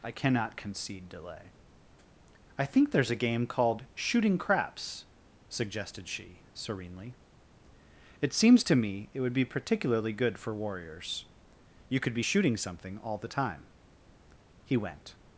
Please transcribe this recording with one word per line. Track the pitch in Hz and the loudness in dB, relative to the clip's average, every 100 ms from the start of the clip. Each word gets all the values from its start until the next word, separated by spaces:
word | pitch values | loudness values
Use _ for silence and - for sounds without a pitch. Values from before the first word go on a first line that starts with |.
I | 117 | -10
cannot | - 135 123 110 - | -2 2 2 0 -6
concede | 101 98 - 98 90 | -10 -8 -10 -12 -12
delay." | 90 85 80 - - - - - - - - - - - - | -14 -12 -14 -18 -20 -20 -20 -20 -20 -20 -20 -20 -20 -14 -4
"I | |
think | 139 269 285 | 2 4 6
there's | 156 123 | 4 2
a | 110 | 2
game | 120 117 | 2 2
called | 120 - 120 110 135 | 0 2 2 2 -6
'shooting | - - 240 214 180 | -8 0 2 4 2
craps,'" | - 185 95 - - - - - - - - | 2 0 0 -8 -12 -14 -18 -20 -20 -20 -14
suggested | - 107 104 98 - 87 | -6 -4 -4 -8 -12 -10
she | - 92 90 - | -10 -12 -20 -20
serenely. | - - 98 90 90 113 123 - - - - - - - - - - | -12 -8 -8 -10 -12 -14 -16 -20 -20 -20 -20 -20 -20 -20 -20 -20 -4
"It | 143 | -2
seems | - 226 247 | 4 8 8
to | - | 8
me | 135 104 98 104 | 4 4 -6 -8
it | 135 | -2
would | 127 | 0
be | 123 | 2
particularly | 123 - - 214 147 113 110 | 0 -2 -2 0 2 2 0
good | 107 123 95 | 0 -2 0
for | - | -8
warriors. | 107 107 92 82 78 - - - - - - - - - | -6 -6 -6 -10 -14 -10 -10 -12 -20 -20 -20 -20 -20 -4
You | 131 | -2
could | 131 | 0
be | 117 | -2
shooting | 113 196 185 | 2 4 4
something | 107 95 85 92 98 | 2 -4 -8 -12 -10
all | 113 107 | -8 -6
the | 117 | -4
time." | - 127 73 - - - - - - - - - - | -2 -2 -4 -16 -20 -20 -20 -20 -20 -20 -20 -20 -20
He | - 123 | 0 0
went | 98 76 - - - | 0 -10 -18 -20 -20